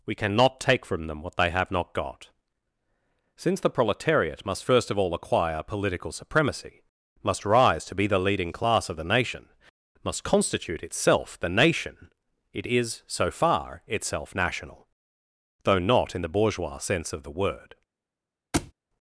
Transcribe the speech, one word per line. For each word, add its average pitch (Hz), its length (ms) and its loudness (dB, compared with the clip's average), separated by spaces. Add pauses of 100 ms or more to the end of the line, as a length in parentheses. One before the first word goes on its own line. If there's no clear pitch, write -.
We 110 100 -6
cannot 113 440 4
take - 260 2
from 82 220 -4
them 76 140 -8
what 87 140 -10
they 87 140 2
have 90 220 0
not 90 220 -2
got. 69 360 -6 (1080)
Since 185 220 -2
the 175 100 0
proletariat 107 760 0
must 95 200 -6
first 123 260 2
of 104 80 0
all 92 160 2
acquire 82 480 0
political 95 500 -4
supremacy, - 720 -2 (400)
must 101 240 -2
rise 104 400 6
to - 80 -12
be 98 120 2
the 98 120 2
leading 92 340 0
class 113 360 2
of 87 80 -8
the 78 80 -8
nation, 92 420 -2 (580)
must - 200 -6
constitute - 580 0
itself - 580 0
the 87 100 -4
nation, 117 580 0 (440)
it 107 140 -8
is, 120 400 -2
so - 240 0
far, 85 560 0
itself 87 500 -6
national, - 540 -4 (760)
though 98 160 4
not 95 360 2
in 90 60 -4
the 82 80 -4
bourgeois 87 500 0
sense 87 340 -4
of 78 100 -10
the 76 80 -12
word. 82 460 -6 (1300)